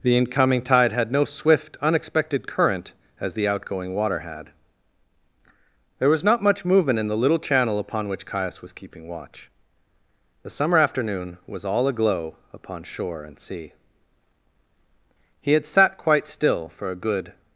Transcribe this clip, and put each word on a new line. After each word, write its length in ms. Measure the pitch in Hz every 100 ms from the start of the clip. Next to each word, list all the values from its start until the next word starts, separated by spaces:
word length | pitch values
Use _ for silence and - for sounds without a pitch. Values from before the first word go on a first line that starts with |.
The 140 | 127 123
incoming 460 | 123 - 131 127
tide 280 | 123 127 120
had 200 | 113 113
no 140 | 139
swift, 520 | 147 - 156 151 - -
unexpected 680 | 151 165 - 160 - 135 -
current 460 | - 156 92 - _ _ _
as 160 | 98
the 120 | 107 101
outgoing 460 | 101 - 95 92
water 260 | 95 107 85
had. 300 | 82 78 78 _ _ _ _ _ _ _ _ _ _ _ _ _ _ _
There 100 | 135
was 140 | 156
not 180 | 185 226
much 240 | 202 196
movement 320 | 180 190 147 113
in 100 | 107
the 100 | 107
little 200 | 131 160
channel 400 | - 135 120 104
upon 300 | 101 110 104
which 180 | 95
Caius 380 | - 98 92 -
was 100 | 87
keeping 340 | - 92 - 82
watch. 440 | 85 67 - - _ _ _ _ _ _ _ _ _
The 80 | -
summer 300 | - 156 170
afternoon 580 | 147 - 110 98 90 87
was 180 | - 98
all 240 | 95 107 135
aglow 500 | 113 110 92 80 - _
upon 300 | - - 87
shore 400 | 85 - 92 82
and 140 | 76 73
sea. 360 | - 92 78 _ _ _ _ _ _ _ _ _ _ _ _ _ _ _ _ _
He 120 | -
had 160 | 151 -
sat 320 | - 190 -
quite 280 | - 151 -
still 440 | - 147 98 80
for 160 | - 98
a 40 |
good 380 | 90 110 98 85 - _